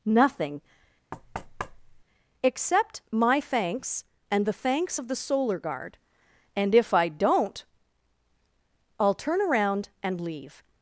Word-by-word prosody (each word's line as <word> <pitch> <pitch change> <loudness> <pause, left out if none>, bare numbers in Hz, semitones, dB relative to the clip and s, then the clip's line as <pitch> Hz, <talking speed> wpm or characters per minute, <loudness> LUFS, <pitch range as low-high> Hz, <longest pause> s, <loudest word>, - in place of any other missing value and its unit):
"Nothing, 215 - +3 1.8
except 370 - +1
my 235 +5 +4
thanks 245 -4 -2 0.3
and 205 +1 +2
the 215 - +1
thanks 280 - -1
of 270 -4 -7
the 260 - -3
Solar 260 -10 -1
Guard." - - -8 0.6
"And 200 +1 0
if 235 -1 +6
I 170 0 +5
don't?" 150 - +1 1.4
"I'll 200 -1 +4
turn 330 - -1
around 205 - +1
and 185 -2 -4
leave." 160 -5 -10
225 Hz, 110 wpm, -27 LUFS, 195-270 Hz, 1.8 s, if